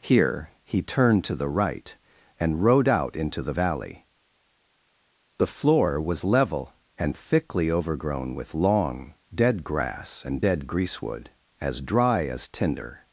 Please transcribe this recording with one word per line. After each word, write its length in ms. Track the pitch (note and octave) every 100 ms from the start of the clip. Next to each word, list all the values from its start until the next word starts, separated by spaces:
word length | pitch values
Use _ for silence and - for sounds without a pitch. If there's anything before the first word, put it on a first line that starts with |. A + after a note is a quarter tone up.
Here 480 | - B2 C#2+ D2+ D#2+ _
he 160 | _ G2+
turned 420 | - - B2 G#2+
to 100 | -
the 120 | D2+ C#2+
right 480 | D#2+ G2 B1+ - - _ _ _ _
and 240 | E2 D#2
rode 240 | G#2+ C3 C3
out 300 | G#2 C2+ -
into 260 | D#2 E2+
the 100 | D2+
valley. 540 | C#2+ F2+ C#2+ G1+ G1+ _ _ _ _ _ _ _ _ _ _ _ _ _ -
The 80 | F#2+
floor 540 | - C#3+ D#3 F2 D2
was 220 | D#2 E2
level 500 | F#2 B2 A2+ D2 C2 _ _ -
and 180 | D#2 -
thickly 540 | - D#3+ - F2+ D#2+
overgrown 640 | E2+ D#2+ D2 D2+ C#2 B1+
with 200 | C2 A#1+
long, 600 | D#2 F#2 G#2+ D#2 B1+ C#2 - _
dead 300 | F2 A#2+ G#2+
grass 580 | D2+ D2+ B1+ - - -
and 160 | - C2+
dead 280 | G2+ E2+ C2+
greasewood, 640 | E2+ F#2 - A1 A1+ B1 _ _ _
as 200 | C#2+ B1+
dry 460 | C#2 A#2 B2 G#2+ C#2+
as 220 | B1+ -
tinder. 520 | - E2+ B1+ A1+ B1 _